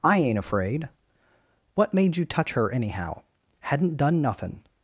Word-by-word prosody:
"I 205 Hz, -, +7 dB
ain't 125 Hz, -, +2 dB
afraid." 105 Hz, +10 st, -2 dB, 0.9 s
"What 210 Hz, -1 st, +3 dB
made 190 Hz, -2 st, +4 dB
you 170 Hz, -, +1 dB
touch 160 Hz, +1 st, -1 dB
her, 115 Hz, -1 st, +1 dB
anyhow; 100 Hz, -9 st, -4 dB, 0.4 s
hadn't 155 Hz, +2 st, 0 dB
done 150 Hz, +3 st, +3 dB
nothin'?" 135 Hz, -, -3 dB
145 Hz, 150 wpm, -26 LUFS, 110-170 Hz, 0.9 s, I